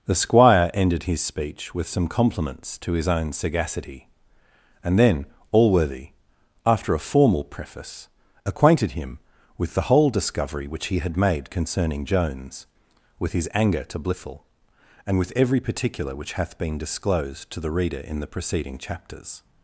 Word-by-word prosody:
The - - +1
squire 115 -8 +7
ended 90 -4 +1
his 85 -5 -2
speech 75 +1 -6
with - - -4
some 90 -2 -1
compliments 85 - -2
to 85 - -4
his 85 +1 -1
own 80 -4 0
sagacity; 65 -1 -5 0.7
and 90 +2 +1
then 105 -12 +5 0.2
Allworthy, 85 - +3 0.5
after 115 -7 +3
a - - -2
formal 130 - +4
preface, - - -13 0.3
acquainted 150 -7 +4
him 65 -7 -9 0.4
with - - -4
the - - 0
whole 150 -1 +6
discovery 80 - -3
which 80 +1 -6
he 90 - -1
had 85 -1 -5
made 90 -9 +1
concerning 80 -3 -2
Jones, 70 -6 -3 0.5
with - - -4
his 85 -2 -1
anger 105 -6 +2
to - - -7
Blifil, - - -7 0.6
and 95 -1 0
with 90 -1 -2
every 130 0 +3
particular 70 - -4
which 75 - -8
hath - - -5
been 80 -2 -4
disclosed 70 -2 -3
to - - -8
the 80 -2 -5
reader 85 0 -2
in 75 -1 -7
the 75 - -8
preceding 65 -1 -5
chapters. - - -11
85 Hz, 155 wpm, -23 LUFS, 75-100 Hz, 0.7 s, squire